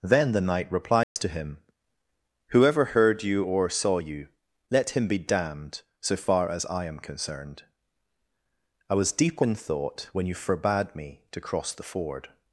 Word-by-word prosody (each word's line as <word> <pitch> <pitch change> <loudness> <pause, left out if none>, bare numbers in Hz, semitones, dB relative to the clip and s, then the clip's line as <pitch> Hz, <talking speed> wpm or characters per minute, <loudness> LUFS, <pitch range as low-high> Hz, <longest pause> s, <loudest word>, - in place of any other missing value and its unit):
Then 135 +8 +5
the 105 -2 +2
knight 90 -1 -1
replies 115 +6 +1
to - - -1
him: 80 -4 -9 0.9
"Whoever 140 +4 +6
heard 110 -2 +4
you 100 -2 0
or 95 0 +1
saw 90 +1 +1
you, 75 -4 -8 0.4
let 130 0 +3
him 115 -7 0
be 100 - +1
damned, 80 -5 -3 0.2
so 100 - 0
far 95 -2 +1
as 85 0 -3
I 90 0 -4
am 75 -3 -10
concerned. 70 -1 -9 1.2
I 95 - +1
was 100 0 +3
deep 160 +10 +2
in 110 -3 +1
thought 70 -9 -5
when 95 -1 -2
you 90 -1 -4
forbade 100 +2 -1
me 75 -2 -14
to - - -8
cross - - -4
the - - -14
ford. - - -7
95 Hz, 170 wpm, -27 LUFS, 80-105 Hz, 1.2 s, Whoever